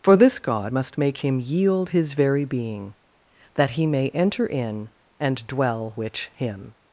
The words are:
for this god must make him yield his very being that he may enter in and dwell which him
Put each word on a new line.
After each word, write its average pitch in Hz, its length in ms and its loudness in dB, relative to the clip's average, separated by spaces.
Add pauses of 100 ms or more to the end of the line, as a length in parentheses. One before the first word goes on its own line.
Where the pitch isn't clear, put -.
for 196 120 8
this 247 240 6
god 113 360 -4
must 131 280 -4
make 143 200 0
him 135 220 0
yield 185 500 0
his 165 260 0
very 143 300 2
being 113 500 -6 (600)
that 139 160 2
he 160 160 0
may 135 240 0
enter 196 360 0
in 113 440 -4 (300)
and 131 260 -2
dwell 117 480 -2
which - 400 -8
him 107 400 -8 (200)